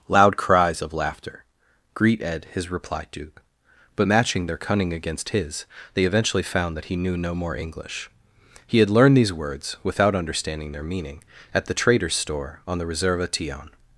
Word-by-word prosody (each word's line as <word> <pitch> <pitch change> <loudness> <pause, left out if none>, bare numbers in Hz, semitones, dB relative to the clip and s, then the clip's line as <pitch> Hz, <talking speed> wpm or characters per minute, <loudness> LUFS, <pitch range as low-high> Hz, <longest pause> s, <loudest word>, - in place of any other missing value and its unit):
Loud 100 0 +7
cries 90 -4 +4
of - - -7
laughter - - -6 0.5
greet 110 +1 +3
ed 80 -3 -6
his 90 -2 -6
reply; 90 - -6
duke - - -14 0.5
but 105 - +2
matching 100 -4 +3
their 80 -1 -5
cunning 95 -4 -1
against 80 -1 -6
his, - - -3 0.3
they 95 - +2
eventually 100 -1 +2
found 85 -4 -2
that 75 - -9
he 95 - -5
knew 90 0 -2
no 85 0 -4
more 85 -2 -5
English. 80 -1 -9 0.6
He 120 - +3
had 105 -2 +7
learned 130 +6 +8
these 115 -7 +5
words, 70 -4 -7
without 100 0 +3
understanding 80 -3 -4
their 75 0 -10
meaning, 80 -4 -8 0.3
at - - +1
the - - -4
trader's - - +3
store 75 +1 -4
on 90 0 -4
the 85 - -5
reserva 90 +2 -1
tion. - - -6
90 Hz, 175 wpm, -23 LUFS, 80-100 Hz, 0.6 s, learned